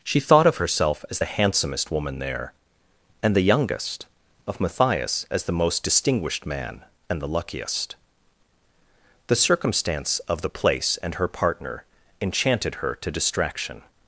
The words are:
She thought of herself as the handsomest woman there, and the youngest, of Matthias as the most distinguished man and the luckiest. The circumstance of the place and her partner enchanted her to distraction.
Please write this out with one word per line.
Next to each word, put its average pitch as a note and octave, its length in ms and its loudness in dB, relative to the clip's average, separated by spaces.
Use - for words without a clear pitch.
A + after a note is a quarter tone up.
She - 160 0
thought D#3 280 6
of D#3+ 100 4
herself D#2+ 520 0
as - 100 -6
the - 80 0
handsomest E2 640 0
woman C#2+ 280 -2
there, C2 340 -6
and G#2+ 120 4
the F#2+ 60 6
youngest, - 680 0
of G#2 120 -8
Matthias A2 720 0
as - 140 -2
the F2 80 0
most E2+ 300 2
distinguished F2 640 0
man C2+ 340 -6
and E2+ 120 -2
the C#2+ 60 -4
luckiest. - 680 -4
The A#2+ 80 4
circumstance - 920 0
of E2 140 -2
the D#2 80 -4
place - 540 0
and F2 120 -4
her F2+ 120 0
partner C#2+ 580 -4
enchanted G2+ 540 0
her - 260 -4
to E2+ 100 -4
distraction. D2+ 720 -4